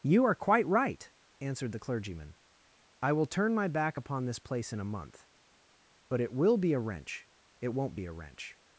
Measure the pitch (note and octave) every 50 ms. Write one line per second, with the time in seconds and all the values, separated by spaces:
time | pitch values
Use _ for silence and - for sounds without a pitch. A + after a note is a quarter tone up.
0 | - C3+ E3+ A#3 C4 A#3 F3+ - - G3 G#3 A#3+ G#3+ D#3 F#3 A3+ C4+ G3+ - -
1 | - - _ _ _ _ _ _ C#3 C3+ C3+ - C3+ A#2 G#2+ A2 - - B2 A2+
2 | G2 G2+ F2 E2 D2+ D2 D2+ _ _ _ _ _ _ _ _ _ _ _ _ _
3 | B2+ C#3 D3+ D#3 D#3 - - F3+ G#3 A3 A3+ A3 G3+ F3+ C#3+ - D3+ D#3+ - C#3+
4 | - - C#3+ C3 B2+ B2 A#2 - _ - C3+ B2 A#2 - A2+ G#2 G2 G2+ G#2 G2
5 | D#2 B1 - - - _ _ _ _ _ _ _ _ _ _ _ _ _ _ _
6 | _ _ C3+ A#2+ A#2+ A2+ A#2+ B2+ D#3 G#3 A#3+ G#3 F3+ E3+ D3 B2+ A2 A2 G2 D#2
7 | C2+ - - - - _ _ _ _ _ _ _ A#2+ B2 A#2 C3+ C3+ C3 - G#2
8 | F#2 E2+ E2 E2 D#2+ D2 B1+ - - - - _ _ _ _